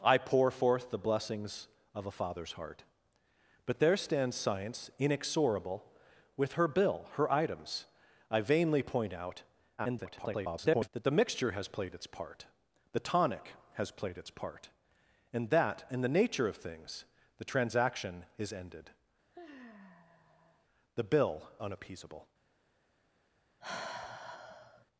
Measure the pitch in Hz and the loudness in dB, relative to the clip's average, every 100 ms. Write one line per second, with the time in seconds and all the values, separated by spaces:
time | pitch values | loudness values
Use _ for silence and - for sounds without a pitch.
0 | 107 131 - 131 131 - 127 127 - 107 | 6 4 6 4 4 4 2 2 0 -4
1 | 110 107 - 107 104 - - _ _ 107 | 0 0 0 -6 -6 -10 -16 _ _ -8
2 | 98 - 92 87 82 - 78 - - _ | -8 -4 -4 -4 -8 -8 -10 -12 -20 _
3 | _ _ _ _ _ _ - 120 156 196 | _ _ _ _ _ _ -4 4 4 4
4 | - 147 127 - 123 98 101 123 - - | 2 0 0 0 -2 0 -4 -10 -14 -2
5 | 143 139 - 165 139 101 90 98 - - | 0 0 0 2 2 2 -2 -8 -10 -20
6 | - - _ - 139 - 170 156 196 82 | -20 -20 _ -2 -2 2 2 4 2 0
7 | - - 151 147 160 80 78 - - _ | -6 0 2 4 2 -4 -8 -10 -10 _
8 | _ _ _ 113 104 156 165 151 - 127 | _ _ _ 2 6 4 6 4 2 0
9 | 107 87 90 - - _ _ - 113 120 | -2 -4 -8 -10 -20 _ _ -4 -2 -2
10 | 92 - - 104 92 85 - 123 107 117 | -6 -6 -4 -2 -2 0 2 2 2 0
11 | 139 156 240 - 123 95 95 - 90 87 | 2 4 2 2 -2 -2 -6 -4 -6 -8
12 | - - 78 - - _ _ _ _ - | -14 -10 -10 -12 -20 _ _ _ _ -4
13 | - 175 156 95 - - - - 101 - | 2 2 4 0 -10 -20 -12 -6 -6 -4
14 | 98 90 - - 90 73 - _ _ _ | -6 -6 -14 -8 -8 -8 -20 _ _ _
15 | _ _ _ 117 113 160 120 92 - 123 | _ _ _ -4 2 2 2 -2 -6 -2
16 | 123 156 233 - 110 - 87 82 80 - | 2 4 2 2 0 -2 -10 -12 -14 -16
17 | - _ _ _ - 135 117 117 127 - | -16 _ _ _ -2 0 2 2 2 0
18 | 98 90 87 - 107 98 90 85 78 _ | -8 -10 -14 -8 -6 -6 -10 -14 -18 _
19 | _ _ _ 349 330 269 240 208 190 175 | _ _ _ -20 -18 -18 -20 -20 -20 -20
20 | 170 165 _ _ _ _ _ _ _ - | -20 _ _ _ _ _ _ _ _ -6
21 | 101 151 110 78 - - 104 95 - 95 | 2 4 4 0 -10 -8 -8 -8 -12 -14
22 | 80 78 - _ _ _ _ _ _ _ | -12 -16 -16 _ _ _ _ _ _ _
23 | _ _ _ _ _ _ - - - - | _ _ _ _ _ _ -10 -8 -8 -10
24 | - - - - - - - - _ | -12 -14 -14 -16 -18 -20 -20 -20 _